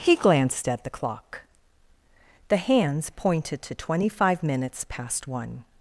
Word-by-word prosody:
He 350 -1 +7
glanced 145 - +4
at 125 -1 -2
the - - -7
clock; - - -8 1.1
the 205 - +5
hands 180 - +2
pointed 160 -7 -1
to - - -9
twenty 170 +6 -1
five 190 -4 +2
minutes 130 -4 -3
past 125 +3 -5
one. 125 -2 -8
155 Hz, 145 wpm, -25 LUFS, 130-195 Hz, 1.1 s, He